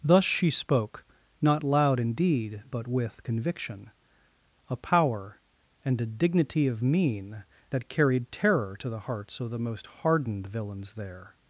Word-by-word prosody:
Thus 180 Hz, +5 st, +8 dB
she 180 Hz, -1 st, +3 dB
spoke, 130 Hz, -5 st, 0 dB, 0.4 s
not 150 Hz, 0 st, +4 dB
loud 140 Hz, -2 st, +4 dB
indeed, 115 Hz, -, 0 dB
but 120 Hz, -1 st, -5 dB
with 125 Hz, -2 st, -3 dB
conviction, 115 Hz, -, -4 dB, 0.8 s
a 125 Hz, -, -3 dB
power, 115 Hz, -, +1 dB, 0.4 s
and 130 Hz, -4 st, 0 dB
a -, -, 0 dB
dignity 155 Hz, +4 st, +2 dB
of 120 Hz, -2 st, -3 dB
mien 110 Hz, -, 0 dB, 0.3 s
that 130 Hz, -3 st, -3 dB
carried 130 Hz, -5 st, +2 dB
terror 135 Hz, -, +2 dB
to 130 Hz, -, -5 dB
the 110 Hz, -2 st, -7 dB
hearts 105 Hz, -3 st, -7 dB
of 120 Hz, -2 st, -5 dB
the 120 Hz, 0 st, -6 dB
most 115 Hz, -2 st, -5 dB
hardened 120 Hz, -12 st, -1 dB
villains 100 Hz, -1 st, -8 dB
there. 95 Hz, -4 st, -12 dB
120 Hz, 145 wpm, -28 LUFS, 110-150 Hz, 0.8 s, Thus